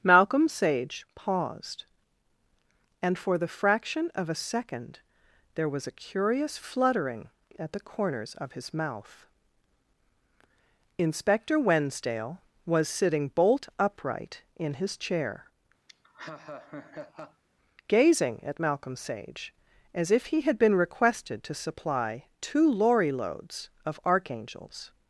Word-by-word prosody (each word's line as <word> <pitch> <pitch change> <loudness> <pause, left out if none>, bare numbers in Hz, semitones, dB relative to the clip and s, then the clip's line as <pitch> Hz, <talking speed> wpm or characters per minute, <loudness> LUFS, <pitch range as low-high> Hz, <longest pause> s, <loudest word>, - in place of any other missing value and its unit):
Malcolm 195 - +8
Sage 315 - -1
paused, - - -4 1.2
and 180 0 +1
for 185 -3 +1
the 170 0 -2
fraction 215 - +1
of 180 -3 -3
a - - -3
second 155 - -5 0.6
there 160 -1 -1
was 140 -2 -5
a - - -8
curious 235 +10 -2
fluttering 220 - 0 0.3
at 160 -1 -8
the 205 - -6
corners 180 - -5
of 135 -2 -9
his 125 +4 -10
mouth. 155 -10 -7 1.7
Inspector 200 - +1
Wensdale 150 - 0 0.3
was 165 -3 +2
sitting 155 -7 +1
bolt 195 - +3
upright 200 0 -3
in 155 -4 -5
his 195 +5 -4
chair, - - -3 2.4
gazing 275 +9 +5
at 145 +2 -7
Malcolm 145 -4 -2
Sage 125 - -10 0.4
as 170 0 -2
if 230 +3 +4
he 315 0 +1
had 310 -4 +1
been 215 -2 +6
requested 215 +6 +1
to 155 - -8
supply 130 -6 -4 0.2
two 305 +1 +4
lorry 220 - +4
loads 130 -3 -7 0.2
of 155 - -5
archangels. 150 - -2
180 Hz, 110 wpm, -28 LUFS, 145-220 Hz, 2.4 s, Malcolm